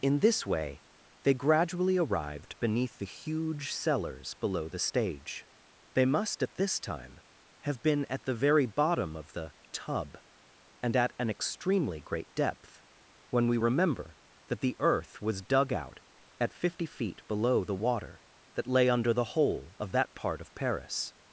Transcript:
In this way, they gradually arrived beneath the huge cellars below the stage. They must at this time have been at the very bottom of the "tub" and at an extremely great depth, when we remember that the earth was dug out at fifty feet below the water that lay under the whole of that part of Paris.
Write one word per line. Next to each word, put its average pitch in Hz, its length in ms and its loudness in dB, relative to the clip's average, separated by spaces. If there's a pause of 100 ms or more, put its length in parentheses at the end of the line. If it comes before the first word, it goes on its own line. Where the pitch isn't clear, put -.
In 139 160 4
this 202 300 2
way, 78 340 -2 (400)
they 139 140 4
gradually 170 600 2
arrived 80 600 -2
beneath 120 380 0
the - 160 -8
huge 156 580 -6
cellars 85 640 -2
below 92 340 -2
the 87 120 -6
stage. 90 680 -2 (480)
They 131 120 4
must 156 360 0
at - 140 -2
this 190 240 -2
time 65 420 -10 (400)
have 143 220 -4
been 147 220 2
at - 180 -6
the 131 100 -2
very 143 320 4
bottom 120 500 0
of 78 180 -10
the 80 200 -8 (180)
"tub" 87 460 -6 (640)
and 120 160 0
at 123 220 2
an 120 100 0
extremely 113 720 -2
great - 320 -6
depth, - 480 -4 (480)
when 120 180 2
we 120 120 2
remember 127 600 0 (280)
that - 160 -4
the 127 180 0
earth 131 400 0
was 104 220 -2
dug 135 280 2
out 73 300 -6 (400)
at - 220 -2
fifty - 240 -2
feet - 420 -6
below 107 380 2
the 98 160 -2
water 104 420 -2 (300)
that - 160 -4
lay 127 200 4
under 123 240 4
the 117 220 0
whole 87 460 0
of 98 100 -4
that 127 240 0
part 82 260 -2
of - 140 -14
Paris. - 580 -4 (200)